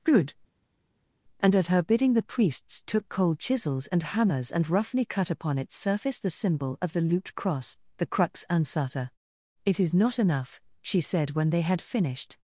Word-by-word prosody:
Good," 225 Hz, -, +4 dB, 1.1 s
and 195 Hz, 0 st, +4 dB
at 185 Hz, -3 st, +3 dB
her 180 Hz, 0 st, +4 dB
bidding 235 Hz, +8 st, +3 dB
the 225 Hz, -, +1 dB
priests 195 Hz, -, +1 dB
took 215 Hz, -1 st, -1 dB
cold 170 Hz, -5 st, 0 dB
chisels 150 Hz, -, +1 dB
and 175 Hz, -2 st, 0 dB
hammers 155 Hz, -, 0 dB
and 165 Hz, -2 st, -1 dB
roughly 225 Hz, +8 st, 0 dB
cut 190 Hz, -4 st, -2 dB
upon 155 Hz, -4 st, -3 dB
its 135 Hz, -, 0 dB
surface 210 Hz, +7 st, 0 dB
the 190 Hz, -, -2 dB
symbol 145 Hz, -, 0 dB
of 180 Hz, -2 st, -4 dB
the 170 Hz, -, 0 dB
looped 175 Hz, +3 st, -1 dB
cross 150 Hz, -10 st, -2 dB, 0.2 s
the -, -, -1 dB
crux -, -, 0 dB
ansata. 140 Hz, -6 st, 0 dB, 0.6 s
"It 195 Hz, -1 st, +2 dB
is 175 Hz, -4 st, +1 dB
not 235 Hz, +7 st, +3 dB
enough," 145 Hz, -, -1 dB, 0.2 s
she 185 Hz, -5 st, +1 dB
said 150 Hz, -3 st, +1 dB
when 155 Hz, 0 st, +1 dB
they 170 Hz, 0 st, +1 dB
had 175 Hz, +1 st, 0 dB
finished. 150 Hz, -, -4 dB
175 Hz, 175 wpm, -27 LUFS, 150-205 Hz, 1.1 s, Good